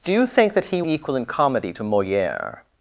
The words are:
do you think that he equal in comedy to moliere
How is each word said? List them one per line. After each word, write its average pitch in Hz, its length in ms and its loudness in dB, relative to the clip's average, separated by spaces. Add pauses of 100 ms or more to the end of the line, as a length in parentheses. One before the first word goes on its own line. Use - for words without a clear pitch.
do 175 80 -2
you 233 140 4
think 220 280 2
that 190 120 2
he 180 200 -2
equal 156 320 -2
in 120 80 -2
comedy 120 480 0
to - 100 -10
moliere 95 800 -2 (180)